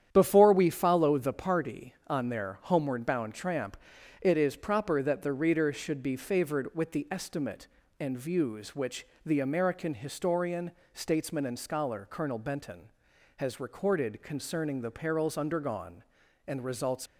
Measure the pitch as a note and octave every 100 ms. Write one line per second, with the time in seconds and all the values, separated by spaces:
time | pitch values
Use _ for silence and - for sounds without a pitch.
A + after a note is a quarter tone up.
0 | _ G3 F3+ G3+ G#3 F#3+ F3 - F3+ F3
1 | D3+ D3 B2+ - F#3+ F3+ C#3 - B2 _
2 | - C#3+ B2 A#2 G2 F#2+ - F3 C#3+ A#2+
3 | A#2 B2+ A2 - F3+ D#3+ G2+ - - -
4 | - - F#3+ D#3 C#3+ C3+ - G#3 G#3 D3
5 | C3+ C#3 C#3+ C3+ D#3+ D#3+ D3+ C3+ - C#3+
6 | C3 C3 - F#3+ D3+ D3 B2 D#3+ D#3+ D3
7 | - F#3+ - F3 B2+ F#2+ - _ _ _
8 | C#3+ B2 C#3 F3+ C3+ G#2+ G#2 C#3+ B2+ -
9 | - _ D#3 D3 C3 D#3+ F#3 F3+ E3+ A#2+
10 | C#3 - F3+ F3 F3 F3 F3 - _ -
11 | - D#3+ - D#3+ C3+ A#2+ - D#3 C#3+ G#2+
12 | G2 - D3+ A#2 A#2 C#3+ - F2+ F#2+ _
13 | _ _ _ - C3+ - - - G3 F#3
14 | A#2 A2 - D3 - E3 D#3 C3+ A#2 -
15 | D#3+ D#3+ D#3 D#3 D3 E3 C#3+ G#2 F2 F2
16 | _ _ _ _ - C3+ B2+ B2+ C3+ B2+
17 | -